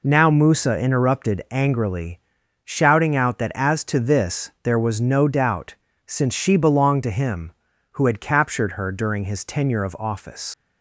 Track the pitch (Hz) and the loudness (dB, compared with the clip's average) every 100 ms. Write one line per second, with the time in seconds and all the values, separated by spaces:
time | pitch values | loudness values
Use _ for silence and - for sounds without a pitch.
0 | 139 147 160 151 151 156 135 98 127 127 | 2 4 4 6 4 4 0 0 0 2
1 | 127 131 113 98 - 127 139 120 107 90 | 2 0 -2 -4 -4 -2 0 0 -2 -4
2 | 85 85 _ _ _ _ - - 151 156 | -8 -12 _ _ _ _ -12 2 4 4
3 | 160 143 123 - 110 - 139 156 - 139 | 2 2 0 -2 -6 -2 0 0 -2 -2
4 | 117 147 90 - - _ 120 117 113 110 | 2 2 2 -4 -10 _ -2 0 0 0
5 | 123 135 147 135 127 90 - - _ _ | 0 2 2 2 0 -2 -8 -20 _ _
6 | - - 135 - - 190 156 143 139 143 | -12 -4 -2 0 0 2 4 4 2 0
7 | 120 98 139 90 82 _ _ _ _ - | -2 -2 -4 -4 -10 _ _ _ _ -2
8 | 131 107 - 147 151 - 104 - 95 98 | 0 0 0 0 0 -2 -4 -4 -6 -4
9 | 110 104 98 101 - - 139 113 98 85 | -4 -2 -4 -6 -6 -4 -2 -2 -4 -4
10 | 110 98 - - - - _ _ | -6 -6 -10 -14 -14 -14 _ _